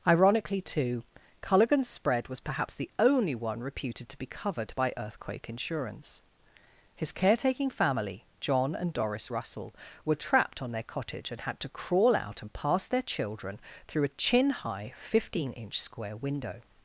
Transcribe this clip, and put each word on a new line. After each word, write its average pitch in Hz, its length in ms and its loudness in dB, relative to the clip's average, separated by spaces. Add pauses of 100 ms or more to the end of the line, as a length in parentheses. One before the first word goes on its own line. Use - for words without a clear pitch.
Ironically, 190 540 6
too, 123 420 -2 (400)
Culligan's 233 460 4
spread 123 380 0
was 131 120 -6
perhaps - 340 -4
the - 240 -4
only 226 380 4
one 113 260 -4
reputed 123 480 -6
to - 80 -12
be 135 80 -8
covered - 500 -6
by 127 220 0
earthquake - 520 -10
insurance. 117 720 -6 (760)
His - 160 2
caretaking 254 580 2
family, 123 560 -2 (140)
John 135 360 0
and 175 180 -2
Doris 110 380 -2
Russell, 113 460 -4 (280)
were 151 120 2
trapped - 460 0
on 120 100 -4
their 113 120 -4
cottage - 480 -6
and 113 100 -8
had - 200 -8
to 135 80 -4
crawl 202 460 2
out 101 260 -4
and 104 100 -12
pass 156 360 2
their 254 140 0
children 104 580 -4 (280)
through 151 160 0
a 139 120 -2
chin 262 340 4
high 107 460 -6
fifteen - 580 -2
inch 107 260 -6
square 107 380 -4
window. 123 440 -4 (220)